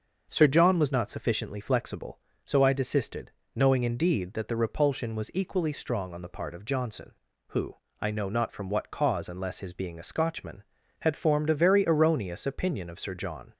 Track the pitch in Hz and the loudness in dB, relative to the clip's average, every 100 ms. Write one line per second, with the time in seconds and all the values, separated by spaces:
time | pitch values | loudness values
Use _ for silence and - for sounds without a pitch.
0 | _ _ _ - 147 151 175 175 147 131 | _ _ _ 4 6 6 4 4 2 0
1 | 107 - - 110 - 104 - 123 - 90 | -2 -2 -2 -2 -4 -8 0 0 0 -10
2 | - - _ _ - 139 135 135 127 139 | -10 -12 _ _ 0 4 4 2 0 0
3 | - 78 64 _ _ 113 135 131 123 120 | -2 -8 -10 _ _ 2 4 4 2 2
4 | 175 123 92 110 110 117 113 - 147 131 | 2 2 0 -4 -2 0 0 2 0 2
5 | 113 110 107 180 185 190 160 147 - 113 | -4 -4 -2 -4 -2 -2 -2 -4 -4 -2
6 | 92 87 87 - 78 87 104 135 120 - | -2 -8 -10 -6 -6 -6 -4 -2 -2 -8
7 | - _ _ _ _ 123 73 - _ _ | -14 _ _ _ _ -2 -2 -6 _ _
8 | 107 107 101 113 117 - 95 104 - - | -4 -2 -2 0 -2 -4 -2 -2 -2 0
9 | 143 95 85 90 95 - 92 - 90 82 | 0 0 -4 -4 -4 -4 -8 -6 -6 -6
10 | - - 160 - 85 98 _ _ _ _ | -6 -2 -2 -2 -12 -14 _ _ _ _
11 | 160 147 160 147 151 147 175 202 185 151 | -2 2 2 2 2 4 6 6 4 4
12 | 160 151 95 87 139 - 185 123 87 85 | 4 2 -2 -4 -4 -2 -2 -2 -6 -8
13 | - 90 92 73 58 | -8 -4 -6 -6 -12